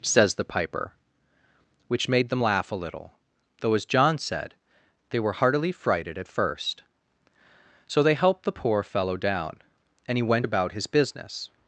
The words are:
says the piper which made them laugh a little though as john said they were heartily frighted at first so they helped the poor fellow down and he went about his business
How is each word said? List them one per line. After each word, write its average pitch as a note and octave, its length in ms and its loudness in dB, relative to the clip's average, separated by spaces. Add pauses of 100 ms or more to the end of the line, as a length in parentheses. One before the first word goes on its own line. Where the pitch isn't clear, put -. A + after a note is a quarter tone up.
says G#2 300 4
the - 80 -4
piper - 500 -6 (920)
which A#2+ 220 -2
made B2+ 200 2
them B2+ 140 0
laugh G#2 300 0
a G#2+ 40 -4
little D#2+ 380 -10 (480)
though A2+ 120 2
as G#2 120 0
john C#3+ 320 2
said - 380 -8 (560)
they B2 80 -2
were G#2+ 140 0
heartily D3 380 2
frighted E2+ 460 -2
at F#2 100 -8
first - 560 -4 (1040)
so D3 160 2
they D3+ 120 6
helped F#3 300 2
the G3 80 0
poor G#2+ 300 0
fellow F#2 340 -2
down F2+ 400 -4 (500)
and B2 100 -2
he A#2+ 60 0
went A#2 240 2
about G2 300 0
his G2+ 140 -8
business - 640 -2 (180)